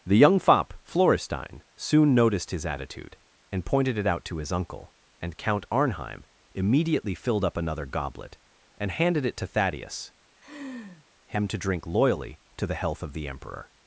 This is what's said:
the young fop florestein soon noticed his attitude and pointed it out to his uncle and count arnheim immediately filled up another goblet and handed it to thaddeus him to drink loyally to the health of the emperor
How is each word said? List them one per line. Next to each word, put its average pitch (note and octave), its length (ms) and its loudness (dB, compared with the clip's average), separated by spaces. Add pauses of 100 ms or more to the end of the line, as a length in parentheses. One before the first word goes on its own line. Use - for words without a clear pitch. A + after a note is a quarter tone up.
the F#2+ 140 4
young D#3+ 220 8
fop A#2+ 340 4 (120)
florestein G2 760 0 (140)
soon D3+ 400 4
noticed A#2 360 4
his D#2+ 140 -4
attitude C#2 520 -8 (340)
and F#2 140 -4
pointed C3 340 0
it G2+ 80 0
out F2 180 0
to E2 120 -6
his D#2 160 -4
uncle - 400 -6 (280)
and F2 160 -8
count G#2 360 -2
arnheim D#2 520 -2 (300)
immediately B2 600 2
filled G#2+ 280 0
up F2+ 140 0
another D#2+ 280 -4
goblet C2 540 -8 (380)
and G2+ 160 -4
handed E3 320 0
it A#2 120 -2
to F#2 100 -6
thaddeus E2 680 -4 (1120)
him G#2 220 -2
to G#2 100 -4
drink F2+ 300 -2
loyally F2 540 0 (160)
to G2 100 -4
the E2 80 -4
health D#2+ 260 -4
of C#2+ 120 -8
the D2+ 140 -6
emperor C2 440 -12 (160)